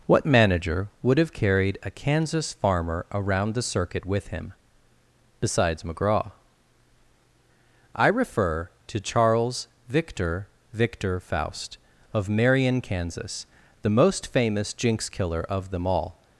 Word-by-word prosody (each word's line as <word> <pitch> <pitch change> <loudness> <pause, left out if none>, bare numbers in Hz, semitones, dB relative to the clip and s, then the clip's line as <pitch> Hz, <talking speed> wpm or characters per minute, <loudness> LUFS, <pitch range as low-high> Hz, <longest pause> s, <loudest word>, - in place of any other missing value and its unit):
What - - +6
manager 95 - +4
would 130 +4 +4
have 165 -1 +4
carried 95 -1 +2
a 100 - -7
Kansas 155 +5 -1
farmer 85 -3 -1
around 100 +1 0
the 125 - -2
circuit 105 -6 -3
with 95 -1 -3
him - - -9 0.9
besides 80 -2 0
McGraw? 100 +5 0 1.6
I - - +5
refer 80 +2 +1 0.2
to 110 - -4
Charles 115 +3 +2 0.2
Victor 100 - -2 0.2
Victor 105 -5 -1
Faust - - -5 0.4
of 105 -3 -1
Marion, 125 +4 +4
Kansas, 90 -8 -6 0.4
the 105 - +1
most 155 - +4
famous 110 -6 0
jinx 115 -3 0
killer 85 -4 -3
of 95 -1 -4
them 90 -1 -4
all. 95 -2 -1
105 Hz, 120 wpm, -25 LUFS, 90-120 Hz, 1.6 s, What